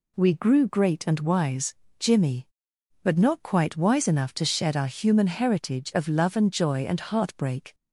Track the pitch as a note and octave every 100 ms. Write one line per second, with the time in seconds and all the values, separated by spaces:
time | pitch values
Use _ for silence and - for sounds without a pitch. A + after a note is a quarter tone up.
0 | _ - F#3 D#3 G#3+ C#4+ C4 G3+ G3 D#3+
1 | - D#3 D#3 F#3 D3 C3 - - _ _
2 | - A3+ D#3 B2+ - _ _ _ _ _
3 | F#3 E3 A#3+ E4 - F#3 D#3 D#3+ F3+ C4+
4 | A3+ D3 C3 - D#3 - E3+ D3 C3+ -
5 | G#3+ G#3+ G3 F3 B3 G3 - C3 C#3 -
6 | D#3 D#3 F3 A3 G#3 - D#3+ C3+ C3+ F3
7 | - A3 G#3+ - C3+ C3 - _ _